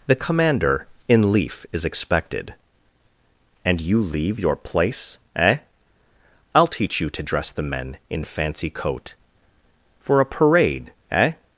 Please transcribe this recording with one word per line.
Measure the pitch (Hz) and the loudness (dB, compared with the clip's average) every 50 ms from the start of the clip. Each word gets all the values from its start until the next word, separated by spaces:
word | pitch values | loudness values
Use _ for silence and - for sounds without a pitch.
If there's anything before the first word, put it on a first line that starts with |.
| _ | _
The | - 131 | 0 -2
commander | - - - 165 165 165 160 143 - - - 139 131 - - - _ _ | 0 0 -2 0 2 2 2 2 2 2 0 0 -2 -4 -12 -20 _ _
in | - 120 113 107 101 | 4 4 4 6 4
leaf | 104 107 80 - - - - - | 4 2 0 0 -6 -16 -14 -8
is | - 82 78 | -6 -4 -4
expected | 80 - - - _ 87 82 - _ 67 50 50 - - _ _ _ _ _ _ _ _ _ _ _ _ _ _ _ _ _ _ _ _ _ _ | -2 -4 -4 -2 _ 0 -2 0 _ -8 -8 -8 -10 -18 _ _ _ _ _ _ _ _ _ _ _ _ _ _ _ _ _ _ _ _ _ _
and | 90 90 85 | 0 0 0
you | 78 85 104 117 | 0 0 0 0
leave | 107 85 76 76 76 92 107 - | 0 -2 -2 -2 -2 -2 -4 -2
your | 92 78 71 | -2 -2 -2
place? | - _ - - 85 85 107 135 - - - - _ _ _ _ | -2 _ -4 0 0 0 0 0 -4 -4 -4 -8 _ _ _ _
Eh? | - 85 95 123 147 _ _ _ _ _ _ _ _ _ _ _ _ _ _ _ _ _ _ _ | 2 2 2 2 0 _ _ _ _ _ _ _ _ _ _ _ _ _ _ _ _ _ _ _
I'll | 147 170 | 4 4
teach | 165 - - 110 87 - - | 4 0 -4 -4 -2 -2 -4
you | 90 76 | -4 -4
to | - - 76 | -4 -6 -6
dress | - 78 73 73 - | -2 -4 -2 -4 -4
the | - - 78 | -6 -4 -4
men | 71 67 65 65 65 67 - _ _ | -4 -4 -6 -8 -10 -12 -16 _ _
in | - 82 73 | -8 -8 -8
fancy | - - - 78 78 73 - - 80 | -8 -6 -4 -4 -4 -4 -6 -8 -8
coat | _ - - 76 67 60 _ - - _ _ _ _ _ _ _ _ _ _ _ _ _ _ _ _ _ | _ -4 -4 -4 -4 -4 _ -16 -18 _ _ _ _ _ _ _ _ _ _ _ _ _ _ _ _ _
for | _ - 139 139 | _ 0 2 2
a | 135 | 2
parade.... | - - - 156 151 160 175 147 82 69 64 62 - - _ _ _ | -2 2 2 4 4 6 4 4 2 0 -6 -10 -16 -20 _ _ _
Eh...?" | - 85 110 156 160 _ _ _ _ | 0 2 2 0 0 _ _ _ _